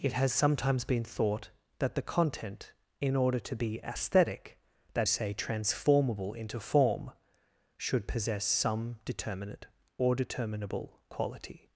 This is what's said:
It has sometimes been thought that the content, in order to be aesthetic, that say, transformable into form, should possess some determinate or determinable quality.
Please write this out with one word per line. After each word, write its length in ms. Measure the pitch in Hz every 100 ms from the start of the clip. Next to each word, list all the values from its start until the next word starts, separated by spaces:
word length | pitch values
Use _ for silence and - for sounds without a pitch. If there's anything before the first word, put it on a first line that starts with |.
It 120 | 139
has 200 | 123 131
sometimes 500 | - 147 147 135 131
been 200 | - 123
thought 460 | 113 - 107 104 - _ _ _
that 160 | 131
the 80 | -
content, 720 | - - 160 - 104 98 - _ _ _
in 160 | 139
order 240 | 135 127 123
to 140 | -
be 240 | 117 113 110
aesthetic, 760 | - - - 185 170 98 - - _ _ _
that 120 | - 107
say, 280 | - 104
transformable 1000 | 104 - 110 107 - - 143 135 101 95 110
into 240 | 110 110
form, 520 | - 147 123 101 120 - _ _ _ _ _ _
should 280 | - 127 101
possess 380 | 117 107 104
some 560 | - - 113 110 117 117 -
determinate 600 | 113 - 95 101 104 - _ _ -
or 160 | 127
determinable 880 | 127 127 - 110 107 101 104 - _ _
quality. 600 | - - 123 - - _